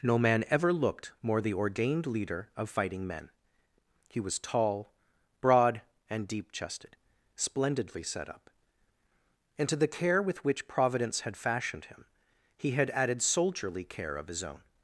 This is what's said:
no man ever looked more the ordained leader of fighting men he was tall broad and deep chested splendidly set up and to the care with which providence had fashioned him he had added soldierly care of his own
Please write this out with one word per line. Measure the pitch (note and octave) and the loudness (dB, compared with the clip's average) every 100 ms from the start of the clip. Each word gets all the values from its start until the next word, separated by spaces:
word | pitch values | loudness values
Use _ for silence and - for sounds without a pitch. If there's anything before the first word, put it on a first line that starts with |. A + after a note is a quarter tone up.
no | B2 A#2 | 4 6
man | A#2 A2+ A2 | 6 4 4
ever | D3 F3 | 2 2
looked | F3 B2 - - _ | 2 0 0 -14 _
more | A#2 A2 | 0 0
the | G#2+ | 0
ordained | F#2+ G#2 G2 A#2+ D#3 D#3 | 0 -2 0 0 0 -2
leader | A2 G2+ E2+ G#2 - | -4 -2 -6 -8 -8
of | A2 | -4
fighting | - F#2+ F#2+ F#2 | -2 -2 -4 -6
men | D#2+ D2+ _ _ _ _ _ _ _ _ | -8 -12 _ _ _ _ _ _ _ _
he | A#2+ | -6
was | F#2+ - | -4 -6
tall | - A#2+ A2 G2+ G#2+ _ _ _ _ _ | -2 2 2 0 -8 _ _ _ _ _
broad | C3 B2+ A#2+ A2+ _ _ _ | 6 8 6 2 _ _ _
and | A2 G2+ | -6 -4
deep | G#2+ - | -6 -6
chested | - E2 - - _ _ _ _ - | -10 -10 -10 -14 _ _ _ _ -6
splendidly | - C3+ C3+ C3+ F2+ E2+ | -4 0 0 0 -4 -8
set | - F2+ D2 | -8 -8 -8
up | - _ _ _ _ _ _ _ _ _ _ _ - | -12 _ _ _ _ _ _ _ _ _ _ _ -2
and | C#3+ | -2
to | D3+ | 2
the | D3+ | 0
care | - F3 F#3 | 2 2 2
with | G3 F3 | 0 -2
which | C#3 C#3 - | 0 -2 -2
providence | - B2+ B2 A#2 - | 2 2 2 -2 -4
had | A#2 - | -6 -4
fashioned | A#2+ A#2 - D#2+ - | -2 -2 -4 -8 -16
him | - - _ _ _ _ _ | -20 -20 _ _ _ _ _
he | C#3+ | -2
had | C3 C#3 | 2 2
added | C3 B2+ B2 | 2 0 2
soldierly | - - F#3 F3+ G2 F2+ F2+ | 0 2 0 0 -6 -6 -8
care | - E2 D2 | -8 -6 -6
of | D#2 | -8
his | F2 | -8
own | F2 C#2 _ _ | -8 -10 _ _